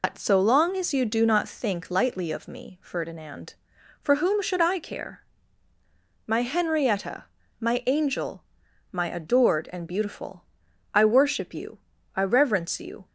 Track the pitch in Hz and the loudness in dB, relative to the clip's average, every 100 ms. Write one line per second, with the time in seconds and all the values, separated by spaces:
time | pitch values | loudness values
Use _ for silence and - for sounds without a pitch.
0 | 165 - - 196 202 262 349 381 359 269 | -4 -4 0 2 4 2 2 -2 -2 -2
1 | 233 220 226 214 - - 220 175 - 180 | 0 0 2 2 -2 -6 -4 -4 -2 0
2 | - - 170 151 - 135 - 180 - 180 | 0 -2 -4 -4 -8 -12 -12 -16 -8 -6
3 | 160 165 156 143 160 - _ _ - _ | -6 -8 -12 -12 -14 -18 _ _ -20 _
4 | - 285 349 415 381 359 339 381 - - | 0 2 2 0 0 0 0 0 -6 -10
5 | - 190 _ _ _ _ _ _ _ _ | -10 -14 _ _ _ _ _ _ _ _
6 | _ _ - 226 247 320 330 311 269 202 | _ _ -2 -2 0 -2 0 2 2 0
7 | - - - _ _ _ 226 240 - 294 | -4 -10 -14 _ _ _ -2 0 0 0
8 | 294 185 139 - _ _ _ _ _ 175 | 0 -2 -4 -6 _ _ _ _ _ -4
9 | 175 175 160 254 233 156 - 180 170 185 | -4 -4 2 6 6 4 -2 -8 -4 -2
10 | 202 - - - _ _ _ _ _ 208 | -4 -6 -12 -12 _ _ _ _ _ 4
11 | 214 247 285 - 180 160 - - _ _ | 6 6 4 0 -6 -8 -8 -12 _ _
12 | _ - 190 240 277 202 170 - - - | _ -2 2 4 4 2 -2 -8 -8 -12
13 | - | -14